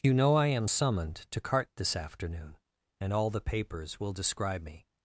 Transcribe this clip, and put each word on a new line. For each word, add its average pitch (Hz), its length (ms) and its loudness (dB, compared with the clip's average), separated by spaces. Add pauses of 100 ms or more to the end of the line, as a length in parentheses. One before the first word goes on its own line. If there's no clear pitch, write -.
You 135 120 6
know 135 200 6
I 151 120 4
am 120 200 2
summoned 101 680 0
to - 80 -2
cart - 360 0
this - 200 -2
afternoon, 80 600 -8 (440)
and 98 120 -2
all 107 180 2
the 101 100 -2
papers 87 580 -4
will 104 140 -4
describe 95 520 -4
me." 80 260 -16 (160)